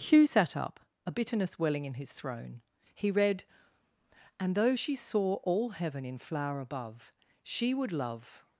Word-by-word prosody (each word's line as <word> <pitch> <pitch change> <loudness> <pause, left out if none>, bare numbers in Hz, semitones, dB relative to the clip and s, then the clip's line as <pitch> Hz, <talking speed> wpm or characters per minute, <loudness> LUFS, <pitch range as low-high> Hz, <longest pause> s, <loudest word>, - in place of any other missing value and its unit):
Hugh 305 -1 +9
sat 300 - +4
up, - - -5 0.3
a - - -3
bitterness 225 -7 -1
welling 150 -3 +1
in 135 -2 -7
his 135 -1 -8
throne. 90 - -9 0.3
He 205 -1 0
read: 200 -1 +3 1.0
"And 185 -1 0
though 235 +6 +4
she 275 +3 +1
saw 210 -6 +1
all 200 +7 +1
heaven 165 - -5
in 130 0 -7
flower 145 +1 -4
above, 120 -4 -9 0.3
She 245 +2 +1
would 265 -5 -1
love." 120 -6 -6
175 Hz, 160 wpm, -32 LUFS, 135-220 Hz, 1.0 s, Hugh